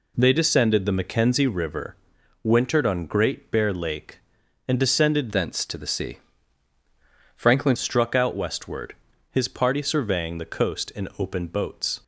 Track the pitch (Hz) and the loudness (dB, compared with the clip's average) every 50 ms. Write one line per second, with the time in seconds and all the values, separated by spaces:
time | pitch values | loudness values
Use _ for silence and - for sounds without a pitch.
0 | _ _ _ 123 123 127 131 151 160 - - 143 120 110 107 101 95 101 95 95 | _ _ _ 2 4 4 4 4 0 2 4 4 4 6 4 4 2 2 0 0
1 | 90 - - 113 113 123 120 135 139 127 98 90 82 76 73 76 - - - _ | -2 -2 0 2 2 4 4 2 0 0 0 -2 -4 -2 -4 -6 -8 -8 -14 _
2 | _ _ _ _ _ _ _ _ _ 110 113 117 127 127 - 156 131 110 92 87 | _ _ _ _ _ _ _ _ _ 4 4 4 4 2 0 2 2 2 0 0
3 | 82 78 - 104 107 127 139 - _ _ - 110 107 104 92 87 85 80 78 78 | -4 0 2 2 2 2 0 -4 _ _ 0 0 0 0 -2 -2 -4 -4 -4 -6
4 | _ - - - _ _ _ _ _ _ _ _ _ - 127 123 131 127 - - | _ -16 -20 -20 _ _ _ _ _ _ _ _ _ -4 0 0 0 0 2 2
5 | 156 151 151 147 131 113 101 95 87 80 - - - - - 78 76 - - - | 2 2 2 0 -2 -2 -2 -2 -2 -2 -4 -6 -6 -6 -8 -8 -6 -6 -4 -4
6 | 76 58 - - _ _ _ _ _ _ _ _ _ _ _ _ _ _ _ _ | -4 -6 -8 -12 _ _ _ _ _ _ _ _ _ _ _ _ _ _ _ _
7 | _ _ _ _ _ _ _ _ - 120 127 139 - 143 127 - - - - 123 | _ _ _ _ _ _ _ _ 4 4 4 4 2 0 0 0 -2 -2 0 0
8 | 117 - - 127 127 120 - 98 90 82 - - - - 80 67 60 - - _ | 0 2 2 0 0 0 -2 -4 -4 -4 -6 -8 -8 -8 -8 -8 -8 -10 -14 _
9 | _ _ _ _ _ _ _ 135 120 - _ - 127 127 135 147 139 - - 151 | _ _ _ _ _ _ _ -2 -2 -2 _ 0 0 0 0 -2 -4 -2 -2 -2
10 | 120 101 95 87 85 82 85 82 82 - - - 120 95 80 - - - - 101 | 0 0 0 0 -2 -4 -4 -6 -8 -8 -2 -2 -2 -2 -2 -6 -10 -10 -6 -8
11 | 98 - - - 98 90 - 92 87 85 - 101 98 - - _ - - - - | -8 -8 -4 -6 -6 -4 -2 -6 -6 -2 -2 -4 -4 -4 -6 _ -8 -8 -8 -8
12 | _ | _